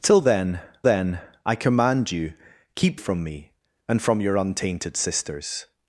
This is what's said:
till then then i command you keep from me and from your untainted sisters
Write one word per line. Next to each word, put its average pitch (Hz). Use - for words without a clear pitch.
till 202
then 95
then 92
i 113
command 123
you 82
keep -
from 90
me 76
and 117
from 110
your 98
untainted 95
sisters -